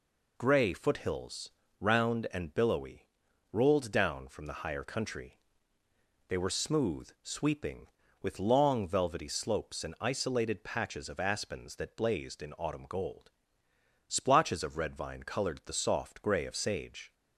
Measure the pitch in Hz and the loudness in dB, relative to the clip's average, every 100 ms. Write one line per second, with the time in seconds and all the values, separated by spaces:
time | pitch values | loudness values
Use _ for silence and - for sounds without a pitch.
0 | _ _ _ _ 120 143 110 80 - - | _ _ _ _ 4 6 4 2 0 0
1 | - 71 60 - - _ _ _ 98 117 | -2 -4 -6 -14 -14 _ _ _ 4 6
2 | 113 117 113 90 82 - 117 80 67 78 | 4 0 -2 -4 -2 2 2 2 -2 -16
3 | _ _ _ _ _ 101 139 147 113 107 | _ _ _ _ _ 2 4 4 4 2
4 | 92 67 65 - 73 69 80 71 69 - | 2 0 -10 -10 -10 -6 -4 -4 -4 -4
5 | 110 73 64 _ _ _ _ _ _ _ | -4 -6 -12 _ _ _ _ _ _ _
6 | _ _ _ 92 92 - - 156 113 69 | _ _ _ 0 0 -2 0 2 2 -2
7 | - _ - - 147 147 76 67 - _ | -10 _ -12 -2 0 0 -6 -8 -18 _
8 | _ _ 98 - 98 127 143 123 92 95 | _ _ -6 -2 4 6 6 2 2 2
9 | 87 85 73 - 113 101 - - 82 80 | 2 -2 -6 -6 0 -2 -2 -10 -10 -4
10 | 110 135 - 123 113 101 - 117 107 - | -4 -2 0 0 0 -2 -4 -4 -4 -6
11 | 73 76 95 104 - 65 62 - 80 - | -10 -2 0 0 -4 -10 -12 -8 -10 0
12 | 113 95 65 - 76 76 82 69 67 92 | 0 0 -4 -10 -12 -6 -6 -6 -6 -4
13 | 82 - _ _ _ _ _ _ _ _ | -4 -8 _ _ _ _ _ _ _ _
14 | _ - - 143 - 87 76 73 78 69 | _ -2 6 6 6 -2 -2 -2 -4 -4
15 | 69 65 - - 95 69 - - - 82 | -8 -8 -6 -2 -2 -2 -8 -4 0 0
16 | - - 107 95 65 - 113 95 64 - | -2 -6 0 0 0 -4 -2 -4 -6 -16
17 | - _ _ | -20 _ _